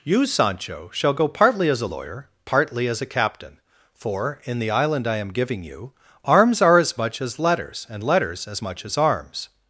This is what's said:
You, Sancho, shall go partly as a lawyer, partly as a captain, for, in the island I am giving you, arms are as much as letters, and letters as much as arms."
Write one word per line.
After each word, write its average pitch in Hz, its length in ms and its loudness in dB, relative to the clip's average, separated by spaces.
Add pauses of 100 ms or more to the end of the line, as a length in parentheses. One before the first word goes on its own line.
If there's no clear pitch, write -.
You, 220 220 2
Sancho, 92 640 -2
shall 143 220 0
go 151 140 2
partly 196 420 0
as 131 100 0
a 113 80 -4
lawyer, 82 440 -10 (160)
partly 127 420 0
as 117 140 -4
a 131 60 -6
captain, 107 520 -2 (340)
for, 113 520 -6
in 120 160 -4
the 110 100 -2
island 131 380 0
I 110 80 0
am 98 160 -6
giving 120 320 -2
you, 78 280 -14 (320)
arms 208 380 6
are 175 160 8
as - 180 2
much 117 240 -4
as 123 200 -6
letters, 160 500 -2
and 104 100 -8
letters 113 460 0
as 104 160 -8
much 92 240 -8
as 107 140 -6
arms." 123 500 -2 (220)